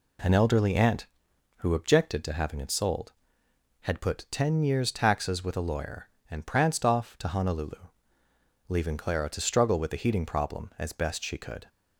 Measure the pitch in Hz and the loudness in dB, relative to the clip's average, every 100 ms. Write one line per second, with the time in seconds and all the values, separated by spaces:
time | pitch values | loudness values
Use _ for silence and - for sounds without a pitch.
0 | _ - 92 95 113 117 104 92 113 104 | _ -4 4 6 6 6 4 4 4 2
1 | - _ _ _ _ _ 90 82 - 156 | -8 _ _ _ _ _ 0 0 4 4
2 | - 80 80 76 78 73 67 - 101 80 | 4 -6 -4 -4 -4 -4 -6 -2 -2 -2
3 | - _ _ _ _ _ _ _ - 85 | -8 _ _ _ _ _ _ _ -6 -2
4 | 92 78 - - 143 156 147 135 123 - | -2 -4 -8 -2 0 2 2 0 -2 2
5 | 113 104 - 90 92 92 85 73 76 - | 2 2 -2 -4 -4 -4 -2 -4 -6 -12
6 | - _ _ 78 - 131 160 160 120 117 | -18 _ _ -10 -2 2 2 2 2 2
7 | 113 _ 85 92 92 82 76 - - _ | -2 _ -4 0 0 -2 -6 -10 -18 _
8 | _ _ _ _ _ _ _ 90 82 76 | _ _ _ _ _ _ _ -2 -2 -4
9 | - 82 73 - - 120 117 87 80 - | -2 -2 -2 -4 0 2 2 2 -2 -2
10 | 120 107 78 76 73 80 107 - 80 - | -2 -2 -2 -2 -4 -6 -12 -8 -8 -4
11 | 80 - - 76 - - - _ _ | -4 -4 -8 -8 -10 -12 -14 _ _